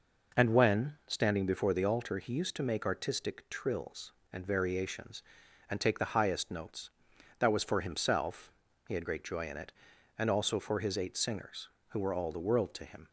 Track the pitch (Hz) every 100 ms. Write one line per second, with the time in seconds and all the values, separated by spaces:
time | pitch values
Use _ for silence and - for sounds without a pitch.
0 | _ _ _ - 120 113 117 101 147 147
1 | - - 107 101 95 92 104 90 98 117
2 | - 98 - 127 185 - 135 110 98 92
3 | - - - - _ - 135 101 62 -
4 | - _ _ 92 92 98 92 92 92 -
5 | - - - - - - - 104 113 110
6 | - 113 104 85 - 87 82 - - _
7 | _ _ - - 120 107 - 101 90 76
8 | - 95 78 - - _ _ _ - 95
9 | 82 78 - 85 80 73 - _ - -
10 | _ - 110 101 - 107 - 104 101 98
11 | 90 - - 104 - - - _ _ 110
12 | 95 90 85 82 90 120 98 - 76 -
13 | -